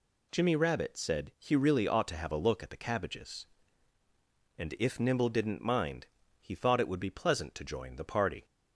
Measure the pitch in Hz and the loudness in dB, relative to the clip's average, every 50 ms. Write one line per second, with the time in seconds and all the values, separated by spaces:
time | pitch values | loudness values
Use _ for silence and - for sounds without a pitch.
0 | _ _ _ _ _ _ - - 175 180 160 147 160 170 160 107 73 - _ - | _ _ _ _ _ _ 0 2 2 4 4 4 2 2 2 0 -2 -4 _ -6
1 | - - 80 73 69 - _ _ - - 147 139 135 151 151 127 104 71 - 110 | -2 -2 0 -2 -2 -8 _ _ -2 2 2 4 6 6 4 4 4 4 2 2
2 | 104 - 85 80 82 - - 76 82 113 107 - - - - - - - 117 110 | 0 0 -4 -6 -4 -2 -2 2 4 2 2 2 -4 -14 -14 -10 -4 -4 -2 -2
3 | 90 - - - - - - - - _ _ _ _ _ _ _ _ _ _ _ | -4 -6 -8 -12 -12 -14 -14 -14 -16 _ _ _ _ _ _ _ _ _ _ _
4 | _ _ _ _ _ _ _ _ _ _ _ - 87 78 - - 110 127 - - | _ _ _ _ _ _ _ _ _ _ _ -10 -8 -8 -2 -2 -2 -2 0 0
5 | 117 127 127 123 123 120 113 117 107 107 101 - - 113 123 120 87 71 67 62 | 0 2 2 2 2 2 2 2 0 0 -4 -2 -2 0 0 0 0 -2 -6 -10
6 | - _ _ _ _ _ _ _ _ - 95 - - 123 123 120 117 71 92 90 | -14 _ _ _ _ _ _ _ _ -10 -8 0 2 2 4 4 2 -2 -2 -4
7 | 98 98 - - - 175 147 110 76 69 _ - 78 71 73 65 64 65 64 67 | -4 -6 -6 -2 0 0 2 2 -2 -8 _ -12 -10 -8 -8 -8 -8 -10 -10 -12
8 | 80 - - 107 101 90 69 - - _ _ _ _ _ _ | -12 -4 0 0 0 0 0 -6 -14 _ _ _ _ _ _